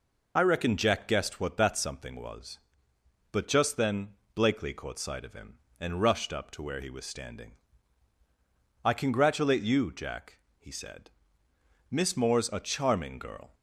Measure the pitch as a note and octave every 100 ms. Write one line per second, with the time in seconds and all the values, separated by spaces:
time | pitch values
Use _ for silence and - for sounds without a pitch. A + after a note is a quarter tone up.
0 | _ _ _ D#3+ F3+ D#3+ C3 G#2 G#2+ G2
1 | - G#2+ - - F2+ - G#2+ - D#2 C2+
2 | C2+ B1+ A#1 A1 - - _ _ _ _
3 | _ _ _ G#2 - C#3 C#3+ - A2 G2+
4 | G2+ - _ - A2+ G#2+ D2+ C2+ C#2 -
5 | - C2 B1 A1 G#1+ - _ _ F2 F2
6 | A2+ - - D2 - - D2 C#2 C2+ C2
7 | - - B1+ A1+ A1 - _ _ _ _
8 | _ _ _ _ _ _ _ _ A#2 A#2+
9 | C#3 A#2+ D3+ D3+ D3 B2+ G#2 C#3 F#2+ -
10 | C#2 A#1+ - _ _ _ - - - G1+
11 | - _ _ _ _ _ _ _ _ C#3
12 | F#3 - A#2 A#2+ A2 G2 - - C3+ G#2
13 | C#2 C2 A#1 G#1 B1+ _